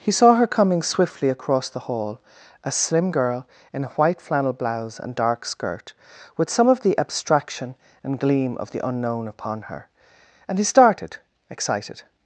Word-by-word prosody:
He - - -1
saw 235 +4 +8
her 240 0 +4
coming 190 -6 +3
swiftly 160 -5 0
across 130 0 -1
the 125 - -9
hall, 110 -2 -6 0.4
a - - -5
slim 165 +3 +2
girl 125 -4 -1 0.3
in 135 - -5
a 130 - -8
white 155 +6 +1
flannel 140 -4 -1
blouse 115 -2 -5
and 125 - -10
dark 120 -1 -1
skirt, - - -7 0.4
with 165 0 -1
some 235 0 +4
of 260 0 +5
the 195 -5 +2
abstraction 135 -4 -1 0.3
and 135 -1 -5
gleam 135 -3 0
of - - -9
the - - -7
unknown 120 -2 -3
upon 110 0 -8
her, - - -13 0.6
and 190 - -3
he 210 - +2
started, 230 -1 +5 0.3
excited. - - -4
135 Hz, 170 wpm, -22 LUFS, 125-185 Hz, 0.6 s, saw